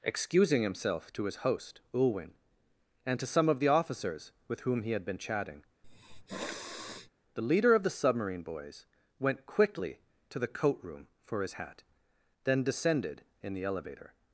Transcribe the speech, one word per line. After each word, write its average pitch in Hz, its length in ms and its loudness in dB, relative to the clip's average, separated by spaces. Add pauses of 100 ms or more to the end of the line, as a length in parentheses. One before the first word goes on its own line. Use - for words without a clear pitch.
Excusing 147 600 2
himself 98 500 -2
to 107 120 -4
his 98 120 -4
host, - 420 -4 (140)
Ulwin, 107 380 0 (720)
and 127 140 -2
to 131 80 -4
some 160 200 4
of 147 120 4
the 143 80 2
officers 135 640 0 (160)
with 120 140 -4
whom 123 200 0
he 110 100 -4
had 101 140 -2
been 95 140 -4
chatting, 95 440 -6 (1700)
the 120 60 -4
leader 202 340 6
of 202 80 2
the 185 60 0
submarine 107 540 0
boys 76 420 -10 (340)
went 131 260 -2
quickly 95 540 0 (300)
to - 100 -8
the 120 80 0
coat - 340 0
room 71 260 -12 (140)
for 107 200 -6
his 95 140 -4
hat, - 280 -12 (600)
then 131 180 4
descended 127 600 0 (180)
in 98 120 -8
the 92 100 -4
elevator. 78 500 -6 (200)